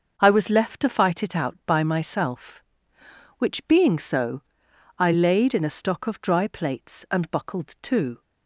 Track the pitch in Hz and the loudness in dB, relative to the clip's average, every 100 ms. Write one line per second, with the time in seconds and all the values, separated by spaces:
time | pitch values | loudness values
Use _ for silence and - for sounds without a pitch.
0 | _ _ 202 208 - 214 220 - 262 - | _ _ 4 4 2 0 0 -2 -2 2
1 | 185 170 175 170 131 - - 156 156 160 | 0 0 -4 -4 -4 -6 -2 0 0 -2
2 | 156 208 151 123 - - _ _ _ _ | -4 -2 -4 -4 -16 -20 _ _ _ _
3 | - - - _ - - - 320 339 160 | -20 -20 -20 _ -4 -4 2 4 4 2
4 | - 139 120 131 _ _ _ _ _ - | -2 -2 -2 -6 _ _ _ _ _ -2
5 | 180 170 175 190 254 202 151 - - 175 | 0 2 2 2 2 0 -4 -4 -6 -4
6 | - - - 175 214 - 151 135 - - | -6 -6 -2 0 -2 -6 -6 -6 -12 -20
7 | - 185 165 151 - 190 151 - - 240 | -6 -4 -2 -6 -6 -10 -10 -14 -4 -2
8 | 135 117 _ _ | -2 -8 _ _